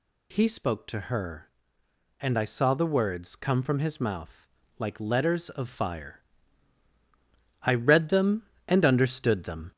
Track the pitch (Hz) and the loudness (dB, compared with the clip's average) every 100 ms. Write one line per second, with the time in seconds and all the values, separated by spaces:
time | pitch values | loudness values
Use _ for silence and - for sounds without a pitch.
0 | _ _ _ - 220 - 135 107 - 110 | _ _ _ 0 0 2 -2 -2 -4 -8
1 | - 120 87 80 - _ _ _ _ _ | -4 -4 -4 -10 -16 _ _ _ _ _
2 | _ _ 135 113 107 - 131 135 165 143 | _ _ -2 -2 -2 0 0 2 0 0
3 | 107 90 90 - - 131 127 143 156 - | 0 -2 -8 -8 -2 -2 0 -2 -2 -2
4 | 117 90 78 - _ _ _ _ 107 - | -4 -4 -10 -20 _ _ _ _ -8 -6
5 | 107 123 160 170 - - 123 - 98 85 | -2 0 0 -2 -6 -8 -10 -4 -4 -4
6 | 71 - _ _ _ _ _ _ _ _ | -12 -20 _ _ _ _ _ _ _ _
7 | _ _ _ _ _ _ - 127 120 160 | _ _ _ _ _ _ -2 2 6 4
8 | 156 190 196 214 _ _ - 185 151 127 | 4 2 2 -2 _ _ 2 4 6 4
9 | 127 - 123 104 85 80 85 | 2 2 0 0 -2 -10 -12